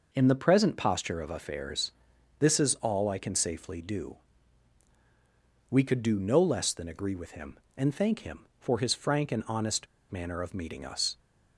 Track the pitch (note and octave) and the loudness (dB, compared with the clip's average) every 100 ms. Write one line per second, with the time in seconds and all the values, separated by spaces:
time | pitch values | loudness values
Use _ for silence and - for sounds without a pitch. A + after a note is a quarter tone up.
0 | _ - C3 C3 - G3 G#3 - G#2+ F2+ | _ 4 6 6 6 6 4 2 0 0
1 | - E2+ D2+ D#2 - D2 C#2+ D2 - _ | -4 -6 -6 -8 -6 -8 -6 -6 -8 _
2 | _ _ _ _ D3+ - C#3 - A2+ G2 | _ _ _ _ 2 4 2 0 0 0
3 | G#2 F#2+ G#2+ F#2 F2 E2 - E2+ E2+ G2+ | 0 -2 -4 -2 -2 -4 -8 -10 -6 -6
4 | C2+ - _ _ _ _ _ _ _ _ | -6 -14 _ _ _ _ _ _ _ _
5 | _ _ _ _ _ _ _ B2+ C3+ B2+ | _ _ _ _ _ _ _ 2 4 2
6 | A2+ G#2 F#2+ C#3+ F#3 A2 - - E2+ E2 | 2 0 4 4 4 0 -2 -4 -10 -6
7 | G2 F#2 D#2+ - D2 - _ - C#3 C#3 | -4 -4 -8 -12 -14 -16 _ -2 -2 2
8 | G#3 A3 - D2+ _ _ - A#2 B2 - | 0 0 -6 -12 _ _ 0 0 2 0
9 | - D3 D3 A#2 - A2 G#2+ - - _ | 0 0 0 -2 -2 -2 -2 -4 -8 _
10 | _ F#2+ F2 E2+ F2 G2 D#2+ C2+ C2+ - | _ -8 -6 -6 -6 -6 -8 -10 -10 -2
11 | - - _ _ _ | -2 -2 _ _ _